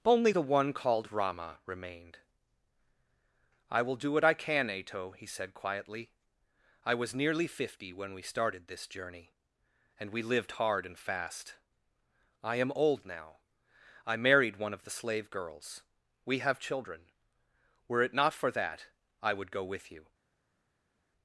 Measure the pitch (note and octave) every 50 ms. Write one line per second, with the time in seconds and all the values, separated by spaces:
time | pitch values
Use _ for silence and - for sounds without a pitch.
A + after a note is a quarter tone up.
0 | _ A3+ A#3+ A#3 A#3 A3 G3 F3+ D3+ C3 C#3+ C#3 C#3 C#3+ C#3 - - C3 A#2 A2
1 | A2+ G#2+ G#2+ G#2 G2 F#2+ F2 E2+ E2+ E2 D#2 - _ - F#2 F#2 F#2 F2+ F2 E2+
2 | E2+ F2 - - _ _ _ _ _ _ _ _ _ _ _ _ _ _ _ _
3 | _ _ _ _ _ _ _ _ _ _ _ _ _ _ - A#2 A#2+ B2+ C3 A#2+
4 | C#3+ C#3+ D3 D#3 D#3 D#3+ D#3+ - - - D3+ C#3+ C3 A2 G2 F#2+ F#2+ - - G2
5 | F#2 F#2 F#2 - A2+ G#2+ - - F#2+ F#2+ F#2 - - G2 G2 G2+ G#2 G#2 G#2 A2+
6 | A2+ _ _ _ _ _ _ _ _ _ _ _ _ _ _ _ _ A#2+ A#2+ A#2+
7 | A#2+ A2 A#2 C3 C#3+ D#3 D#3+ D#3 E3+ D3+ - - C3 A2 - _ G2+ F#2 F2+ F#2+
8 | G2 G2 G2 F#2+ F2+ - - A#2+ A2+ A2 F#2 F2+ F2 - F#2 E2+ - - - F#2+
9 | F#2 F2+ F2 F2 E2+ _ _ _ _ _ _ _ _ _ _ _ _ _ _ _
10 | G#2+ G2+ G2+ A2+ A2+ A2+ B2 B2 G#2+ - - - A2+ A2 G#2 F#2+ F2+ F2+ F2+ -
11 | - - G2 F2+ E2+ E2 - - - - - _ _ _ _ _ _ _ _ _
12 | _ _ _ _ _ _ _ _ - A2 A#2 B2 B2+ C3 C#3 C3+ D3+ D#3 C#3 -
13 | - F#2+ F2 E2 D#2 D#2+ D#2+ _ _ _ _ _ _ _ _ _ - - - -
14 | _ A2+ A2+ A2+ A#2+ C3 C#3 C#3 B2+ A2 G2 F#2 G#2+ G#2 G2+ F#2+ - - - -
15 | - A#2 A2 A2 G#2 - - G2 F2+ E2 D2+ D2+ - - - - _ _ _ _
16 | _ _ _ _ _ A#2+ C3 C3 A#2+ C#3 B2+ - - - D#3 C3+ A#2 G2 E2+ D#2+
17 | E2 _ _ _ _ _ _ _ _ _ _ _ _ _ _ _ _ _ A#2 A#2+
18 | B2 - - C3 C#3+ D#3 - - - B2+ - A#2 F#2+ E2 D#2+ - - - _ _
19 | _ _ _ _ - G#2+ G#2 G2 G2 F2 - G2+ F#2+ F#2 G2 F#2 - - E2+ D#2+
20 | D#2 _ _ _ _ _ _ _ _ _ _ _ _ _ _ _ _ _ _ _
21 | _ _ _ _